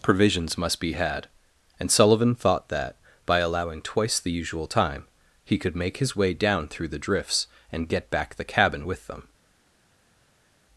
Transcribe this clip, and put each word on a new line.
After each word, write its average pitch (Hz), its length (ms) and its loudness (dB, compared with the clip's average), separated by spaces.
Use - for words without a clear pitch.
Provisions 92 560 2
must 87 220 -2
be 82 140 -4
had, 73 340 -4
and - 120 -2
Sullivan 113 420 6
thought - 360 0
that, 73 260 -4
by 87 100 4
allowing 85 460 -2
twice - 360 -2
the 90 120 -4
usual 82 340 -6
time, 78 400 -2
he 107 140 0
could 87 160 -4
make 87 220 -4
his - 180 -2
way 95 180 2
down 92 340 0
through 85 200 -8
the 73 100 -8
drifts - 480 -2
and 82 180 -6
get 92 200 -4
back - 260 -4
the - 100 -8
cabin 80 420 0
with 90 220 -8
them. - 200 -14